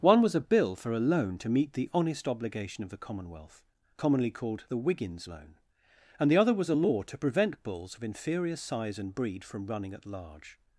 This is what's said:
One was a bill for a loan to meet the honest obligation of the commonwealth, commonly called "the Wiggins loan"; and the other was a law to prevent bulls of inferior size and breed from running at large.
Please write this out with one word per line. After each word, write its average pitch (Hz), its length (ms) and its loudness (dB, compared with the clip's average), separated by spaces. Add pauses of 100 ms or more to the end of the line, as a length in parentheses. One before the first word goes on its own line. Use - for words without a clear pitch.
One 214 220 8
was 208 100 2
a 160 80 4
bill 135 340 4
for 117 160 -6
a 113 80 0
loan 120 380 2
to 107 100 -6
meet 135 260 2
the 131 200 -2
honest 165 340 0
obligation 113 560 -4
of 95 60 -8
the 98 80 -10
commonwealth, 85 640 -12 (360)
commonly 135 340 2
called 110 380 -6
"the 127 80 -4
Wiggins 117 520 -4
loan"; 78 280 -16 (640)
and 143 100 4
the 156 80 8
other 220 160 6
was 185 160 0
a 160 60 2
law 147 300 2
to - 140 -12
prevent 165 460 0
bulls 92 320 -10
of 117 80 -10
inferior 165 540 -4
size 110 420 -6
and 98 160 -8
breed 98 300 -4
from 98 220 -10
running 101 260 -6
at - 120 -16
large. 87 540 -14 (200)